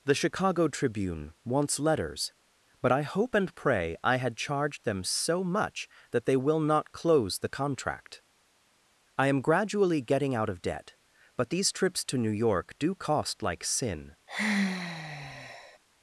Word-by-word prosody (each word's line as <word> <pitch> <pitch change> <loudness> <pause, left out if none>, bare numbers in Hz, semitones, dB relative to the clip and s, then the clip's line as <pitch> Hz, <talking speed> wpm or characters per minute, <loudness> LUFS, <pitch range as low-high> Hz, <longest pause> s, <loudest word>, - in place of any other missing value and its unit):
The 140 0 +4
Chicago 175 +2 +2
Tribune 95 - -4
wants 140 +4 +1
letters, 155 +1 0 0.5
but 125 - +4
I 130 +4 +4
hope 210 - -1
and 190 -5 +2
pray 85 - 0
I 120 - +5
had 125 -2 -2
charged 145 +4 -2
them 100 -6 -2
so 165 - +1
much 180 -1 -2 0.2
that - - 0
they 135 - +4
will 155 +4 +2
not 150 0 +2
close 140 - +3
the - - -4
contract. 140 -2 -5 0.9
I 130 - +4
am 140 0 +3
gradually 180 - +3
getting 135 +2 +1
out 110 -2 0
of 90 -4 -7
debt, - - -7 0.4
but 125 -1 -1
these 190 +3 +3
trips 190 -2 0
to 135 - -2
New 110 -3 +1
York 110 +2 0
do 160 +7 0
cost 150 -5 -1
like - - -3
sin. 70 0 -1
140 Hz, 150 wpm, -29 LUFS, 120-160 Hz, 0.9 s, I